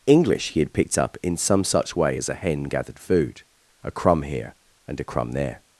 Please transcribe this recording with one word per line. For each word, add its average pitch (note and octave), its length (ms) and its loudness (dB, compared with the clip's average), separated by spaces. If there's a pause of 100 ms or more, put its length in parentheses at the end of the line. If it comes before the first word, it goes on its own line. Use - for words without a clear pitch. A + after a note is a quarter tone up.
English C#3+ 460 4
he E2 60 0
had C#2+ 140 0
picked - 240 0
up C#2+ 240 -2
in F2 160 -2
some G2 260 2
such - 320 -2
way C#2+ 220 0
as B1+ 140 -6
a C2 40 -6
hen C#2+ 320 -4
gathered C2+ 360 -6
food, E2+ 460 0 (380)
a D2 100 -10
crumb E2 320 2
here B1+ 320 -8 (320)
and C#2+ 120 -8
a C#2 40 -6
crumb A#1+ 280 -4
there. C2 300 -6 (180)